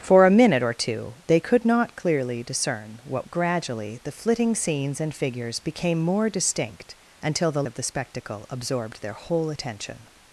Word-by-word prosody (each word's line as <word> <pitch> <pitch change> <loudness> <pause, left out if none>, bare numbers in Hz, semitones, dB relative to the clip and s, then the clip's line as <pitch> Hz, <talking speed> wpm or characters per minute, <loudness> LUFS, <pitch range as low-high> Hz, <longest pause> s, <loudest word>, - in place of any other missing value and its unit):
For 190 0 +9
a 185 - +8
minute 205 - +7
or 120 -1 +1
two 115 -1 -4
they 165 0 +6
could 240 +5 +2
not 235 0 +2
clearly 130 -9 -1
discern 120 -3 -3
what 135 -4 -6
gradually, 130 -11 -2
the 145 - -7
flitting 230 +4 +1
scenes 140 -7 -2
and 155 -2 -4
figures 120 -5 -4
became 165 +3 -2
more 200 +7 +1
distinct 190 -4 -2 0.3
until 155 +2 +1
the 145 -1 -1
of - - -8
the 130 - -9
spectacle 120 -6 -6
absorbed 125 -3 -5
their 105 0 -8
whole 160 +2 -2
attention. 120 -8 -9
145 Hz, 170 wpm, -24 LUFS, 120-175 Hz, 0.3 s, For